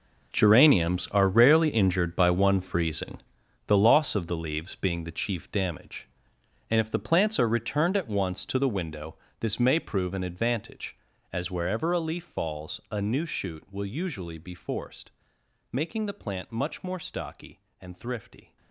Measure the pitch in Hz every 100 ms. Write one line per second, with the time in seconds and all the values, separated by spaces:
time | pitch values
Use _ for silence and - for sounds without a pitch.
0 | _ _ _ - 107 110 156 101 85 90
1 | - 101 98 101 127 160 160 113 95 90
2 | 85 85 90 90 98 98 - 87 82 78
3 | - - _ _ _ _ - 101 110 143
4 | 151 101 85 82 80 78 82 - 92 85
5 | 82 - - 90 - 101 92 78 - -
6 | - _ _ _ _ _ _ 113 110 -
7 | - 170 214 - 117 113 - 143 170 196
8 | 127 101 95 92 - 127 135 98 82 76
9 | 78 - _ _ 113 - 120 156 - 98
10 | 90 92 92 90 117 117 - - - -
11 | _ _ _ 90 87 90 87 110 160 175
12 | 160 170 - - 82 76 78 - _ 107
13 | 101 131 160 - 92 78 - 98 101 123
14 | 185 98 85 82 87 87 - 117 73 -
15 | - _ _ _ _ _ _ 127 165 220
16 | 208 202 - 95 - 113 143 - 185 180
17 | - - 73 - 78 73 _ _ 92 90
18 | 117 120 - 113 104 _ _